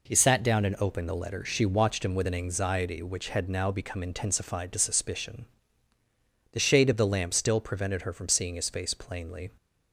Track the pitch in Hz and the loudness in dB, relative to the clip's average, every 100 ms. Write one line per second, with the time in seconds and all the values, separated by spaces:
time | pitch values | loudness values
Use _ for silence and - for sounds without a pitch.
0 | - 113 - 127 117 110 101 98 98 - | 2 4 6 4 4 4 2 0 -2 -2
1 | 87 85 87 95 - - 107 98 110 - | -4 -4 -6 -8 -6 0 2 4 4 2
2 | 98 92 92 90 87 87 92 95 90 82 | -2 0 0 -2 -2 -2 0 0 -2 -4
3 | 90 92 - - 95 92 95 98 - 98 | -6 -6 -4 -4 -2 0 0 -2 -6 -6
4 | 90 90 104 - - 90 92 104 - - | -6 -4 -2 -2 -2 -6 -6 -2 0 0
5 | - - - 110 - _ _ _ _ _ | -2 -8 -8 -12 -16 _ _ _ _ _
6 | _ _ _ _ _ 117 - 143 135 113 | _ _ _ _ _ -2 4 6 6 4
7 | 104 98 87 - - 110 - 98 98 95 | 4 2 0 0 2 0 -2 -4 -2 -2
8 | 92 - 87 - 87 85 - 90 90 - | -6 -8 0 0 0 -4 -6 -4 -6 -8
9 | - 90 82 87 92 _ _ _ _ | -8 -10 -8 -10 -12 _ _ _ _